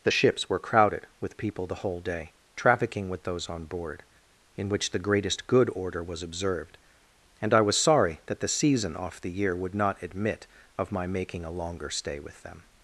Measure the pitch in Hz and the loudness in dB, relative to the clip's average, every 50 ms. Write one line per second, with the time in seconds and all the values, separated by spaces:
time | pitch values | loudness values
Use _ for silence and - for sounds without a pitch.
0 | _ 110 - - - 120 - - - _ 95 90 - - - 110 107 101 - - | _ 2 2 6 4 4 4 2 -2 _ -2 -2 -2 2 6 6 6 6 2 -4
1 | - - _ _ 98 92 - - - 104 - - 92 90 98 - - 101 90 87 | -10 -14 _ _ -10 -10 -8 -6 -6 -6 -4 -6 -6 -6 -6 -4 -4 -4 -4 -4
2 | 90 92 87 82 78 80 _ _ _ _ _ - - 127 117 113 123 110 - 107 | -6 -6 -6 -6 -8 -12 _ _ _ _ _ 4 4 4 6 6 0 -2 -2 -6
3 | 98 92 92 90 - 92 90 87 - - 85 82 82 78 90 87 85 80 73 - | -4 -4 -6 -6 -4 -6 -6 -6 -6 -8 -8 -10 -8 -8 -8 -6 -6 -8 -10 -12
4 | - _ _ _ _ _ _ _ _ _ _ - 101 98 104 98 - - - 98 | -16 _ _ _ _ _ _ _ _ _ _ -6 -2 0 0 0 0 -2 -4 -2
5 | 90 104 101 101 98 95 - - - - 123 127 123 117 - 95 92 90 82 87 | 2 2 2 2 2 0 -4 -4 0 4 6 6 6 4 0 -4 -6 -4 -4 -6
6 | 85 87 85 82 87 82 85 87 98 98 92 80 76 - - _ _ _ _ _ | -6 -6 -8 -8 -8 -10 -8 -2 -2 -2 -2 -2 -6 -10 -18 _ _ _ _ _
7 | _ _ _ _ _ _ _ _ 107 110 110 110 107 104 101 - - 165 156 139 | _ _ _ _ _ _ _ _ 0 4 4 6 6 4 2 4 4 6 6 6
8 | 104 85 80 - _ - 104 - 131 123 - - - 151 139 120 107 85 78 92 | 6 4 0 -6 _ -8 -6 -4 -4 -4 0 2 2 4 4 2 0 -2 -4 -6
9 | 90 87 - - - 92 87 98 101 95 87 90 92 92 95 104 104 98 95 - | -8 -8 -10 -8 -10 -8 -4 0 0 0 0 -2 -4 -4 0 2 0 0 0 -2
10 | 90 85 87 92 107 107 85 - - _ - - - _ _ - 95 - 101 92 | -10 -10 -6 -2 -2 -2 -2 -4 -10 _ -20 -20 -20 _ _ -6 -4 -2 -2 -4
11 | 90 90 95 92 92 - - 90 82 82 85 90 85 82 87 82 73 69 - - | -2 -2 -2 -4 -4 -4 -8 -8 -8 -8 -6 -6 -6 -6 -8 -8 -8 -8 -8 -6
12 | - - 71 73 73 - - - - 87 85 85 - _ _ _ | -6 -6 -8 -8 -10 -14 -18 -16 -18 -18 -18 -18 -20 _ _ _